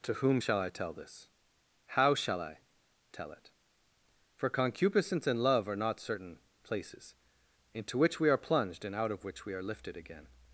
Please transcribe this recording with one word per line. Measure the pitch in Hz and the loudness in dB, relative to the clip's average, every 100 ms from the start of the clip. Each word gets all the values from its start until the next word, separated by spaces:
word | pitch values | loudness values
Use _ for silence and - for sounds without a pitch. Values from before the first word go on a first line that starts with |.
To | - | -4
whom | 107 135 131 | 0 2 2
shall | 117 104 | 2 0
I | 92 | -2
tell | - 87 | -4 -8
this? | 78 78 - - _ _ _ _ _ _ | -6 -14 -16 -20 _ _ _ _ _ _
How | - 135 | 4 4
shall | 139 - 92 | 4 0 -2
I | 78 - _ _ _ _ _ | -4 -10 _ _ _ _ _
tell | - 78 | -12 -12
it? | 76 - _ _ _ _ _ _ _ _ | -12 -20 _ _ _ _ _ _ _ _
For | _ 131 | _ -2
concupiscence | - 127 - 202 208 - 175 143 | 2 0 2 4 4 2 0 2
and | 117 | 2
love | 127 127 104 | 4 4 2
are | 101 | -2
not | 110 107 | -2 -2
certain | - 104 90 82 _ _ | -4 -6 -6 -16 _ _
"places" | - 107 - - - - _ _ _ _ _ | -6 -4 -4 -16 -20 -20 _ _ _ _ _
into | 113 107 123 | -10 -4 2
which | 165 - | 2 4
we | 156 | 4
are | |
plunged | 135 - 160 98 87 | 4 4 2 2 -6
and | 104 | -8
out | 101 113 | -2 -2
of | 101 | -2
which | 98 - | -6 -10
we | 104 | -8
are | 95 | -6
lifted | 95 107 - | -6 -6 -10
again. | 85 82 80 78 - - | -12 -14 -16 -18 -20 -20